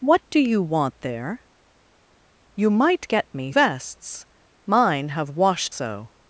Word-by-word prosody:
What 320 Hz, +7 st, +4 dB
do 315 Hz, -, +4 dB
you 230 Hz, -8 st, +2 dB
want 155 Hz, -6 st, -2 dB
there?'' 130 Hz, -, -7 dB, 1.1 s
You 215 Hz, +1 st, +2 dB
might 300 Hz, +12 st, +2 dB
get 215 Hz, -2 st, +1 dB
me 135 Hz, 0 st, -7 dB
vests. 135 Hz, -1 st, -1 dB, 0.4 s
Mine 200 Hz, -, +3 dB
have 150 Hz, -1 st, -5 dB
washed 185 Hz, +4 st, +1 dB
so. 110 Hz, -4 st, -8 dB
170 Hz, 135 wpm, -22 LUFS, 135-230 Hz, 1.1 s, What